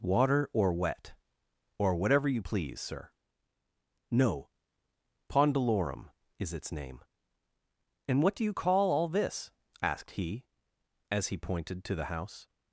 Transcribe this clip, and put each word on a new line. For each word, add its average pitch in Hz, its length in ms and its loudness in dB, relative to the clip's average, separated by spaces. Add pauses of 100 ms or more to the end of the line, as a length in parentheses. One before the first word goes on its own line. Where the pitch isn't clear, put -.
"Water 131 500 2
or 98 220 2
wet, 85 400 -2 (640)
or 95 180 2
whatever 127 320 2
you 127 140 0
please, 80 420 -4
sir." - 300 -10 (1000)
"No, 113 400 2 (800)
'pondalorum' 117 800 2 (300)
is 85 140 -4
its - 180 -8
name. 65 320 -8 (1040)
And 135 160 4
what 185 120 4
do - 80 -4
you 214 100 0
call 190 380 2
all 160 180 0
this?" - 420 -4 (320)
asked 78 280 -4
he, 98 340 -6 (680)
as 104 160 0
he 90 100 -4
pointed 90 480 -4
to 98 100 -4
the 80 100 -4
house. 85 420 -8 (260)